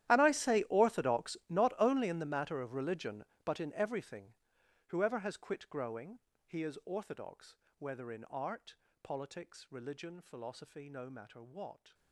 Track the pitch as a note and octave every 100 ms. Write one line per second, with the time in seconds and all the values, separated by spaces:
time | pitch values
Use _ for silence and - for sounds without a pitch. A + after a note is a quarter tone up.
0 | - B3 D4 C#4 - A3 - F#3+ A3+ -
1 | C3+ A#2 - - _ E3+ B3 - A3+ C4+
2 | A3 E3+ D3+ C#3+ C#3+ D3 B2 C3 C#3+ F#3
3 | A#2 G#2 - _ - D3+ D#3 E3+ G#3 A3+
4 | - G#2+ G2 _ _ _ _ _ _ F3
5 | G#3+ A#3 G3 - - G3 - D3 B2 A2+
6 | D3+ A#3+ _ _ _ E3 D#3 C3+ - F#3+
7 | F#3+ C#3+ F#2 - - - _ _ C#3+ B2+
8 | A#2+ A2+ - C3+ D3+ A3+ - - _ _
9 | - C#3 C#3 F3+ E3+ - - C3 B2 C#3+
10 | E3+ F3 - B2+ A#2 B2+ D3 D3+ C#3+ C#3
11 | B2+ B2+ G#2 B2 A#2+ D#3+ D#3+ - - _
12 | _